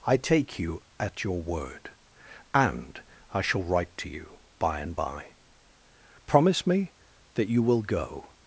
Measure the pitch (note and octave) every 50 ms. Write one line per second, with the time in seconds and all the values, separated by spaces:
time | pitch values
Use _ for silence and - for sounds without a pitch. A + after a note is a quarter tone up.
0 | - A#2+ C3 C3+ - - E3 D#3+ C3 - - - F2 D#2+ D#2+ - _ _ _ _
1 | A2 G2 - - - G2+ F2+ F2 E2 E2+ E2+ D#2+ C#2 C2 C2+ - - - - _
2 | _ _ _ - - - - - - _ - C3+ C3 F#2+ B1 A#1+ C2+ - - -
3 | - - - - - - - G2+ F#2+ - - G2+ F2+ E2+ F2+ F2 F2 - - -
4 | - - - D#2+ E2 D#2+ - - - _ _ _ E2+ E2 D#2 D2 D2 E2 E2+ -
5 | D#2 C2+ C#2+ D2 - - - _ _ _ _ _ _ _ _ _ _ _ _ _
6 | - - - - _ - - C#3+ D#3 F#3 F3+ - - F3+ F3+ G3 G3 - _ _
7 | _ _ _ _ _ _ _ - A2 G#2 A#2 A#2+ A2+ A#2+ A#2+ A#2 G#2+ - A2 E2+
8 | C2+ B1 C#2+ D#2 - - - _ _